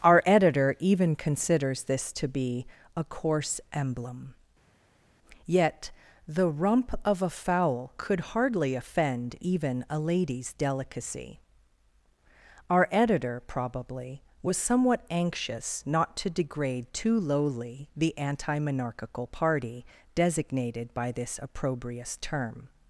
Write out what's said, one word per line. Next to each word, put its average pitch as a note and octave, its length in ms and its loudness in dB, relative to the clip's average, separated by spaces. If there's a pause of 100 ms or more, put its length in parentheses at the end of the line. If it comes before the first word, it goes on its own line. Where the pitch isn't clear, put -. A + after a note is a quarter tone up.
Our F3 220 10
editor D#3 540 6
even F3+ 380 4
considers C#3+ 680 0
this - 280 -2
to - 160 -4
be B2 380 -2 (280)
"a E3 80 -2
coarse - 580 -2 (120)
emblem;" B2+ 600 -6 (1120)
yet E3+ 460 2 (360)
"the E3+ 220 2
rump G3+ 440 2 (120)
of G3 160 2
a F#3 80 0
fowl" D#3 680 0
could - 380 -4
hardly G#3 400 0
offend B2 640 -2
even D3 520 -2
a D3+ 100 -2
lady's D#3 540 -2
delicacy! C3+ 880 -6 (1300)
Our F3+ 200 6
editor, D#3 560 2
probably, B2+ 760 -8 (200)
was F#3 140 0
somewhat B3 540 2
anxious - 720 -4
not D#3+ 320 0
to - 140 -4
degrade C#3 640 -4
too A3+ 260 2
lowly C#3+ 720 -2
the D#3+ 220 0
anti C#3+ 420 -2
monarchical B2+ 680 -4
party, B2 580 -2 (300)
designated C3 800 -2
by B2 180 -4
this A#2+ 300 -8
opprobrious A#2+ 800 -6
term. B2+ 480 -6 (200)